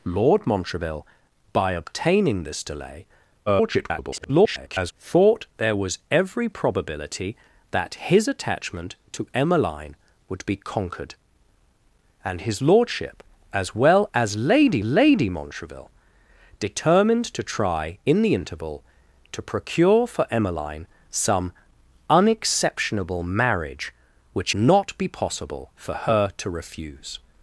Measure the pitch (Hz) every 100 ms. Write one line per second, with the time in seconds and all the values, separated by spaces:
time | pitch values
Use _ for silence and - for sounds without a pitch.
0 | 95 90 123 208 - 101 85 87 82 78
1 | - _ _ _ _ 107 95 87 - -
2 | 160 196 185 98 76 73 - 73 65 73
3 | - _ _ _ - 98 220 - - 78
4 | 67 65 - 147 208 - - - 87 _
5 | - 165 202 226 - - 110 104 95 -
6 | _ 151 190 - 233 - 127 92 80 76
7 | 73 - 95 - _ _ _ 95 87 -
8 | - 185 220 269 - 95 - 87 85 -
9 | _ - - 123 156 175 90 76 76 76
10 | _ _ _ 92 - 98 - 117 90 -
11 | 71 - _ _ _ _ _ _ _ _
12 | _ _ 95 90 117 107 139 202 240 -
13 | 67 - - _ _ 98 92 104 139 190
14 | 208 123 110 104 131 269 247 139 101 160
15 | 302 254 104 87 71 - 78 67 64 _
16 | _ _ _ _ - - 101 - 156 175
17 | 214 233 233 - - - 98 82 80 90
18 | - 185 220 113 76 78 80 73 _ _
19 | _ _ _ - - 104 - - 175 220
20 | 240 - 139 117 98 82 73 76 87 _
21 | _ - - 95 90 - _ _ _ _
22 | - 160 214 220 - - 165 - - 107
23 | 87 90 87 98 123 98 73 67 - _
24 | _ _ _ 101 - 98 120 196 190 -
25 | 95 - 90 - 73 69 - _ - 80
26 | - 110 101 - 101 85 - - 78 69
27 | - - _ _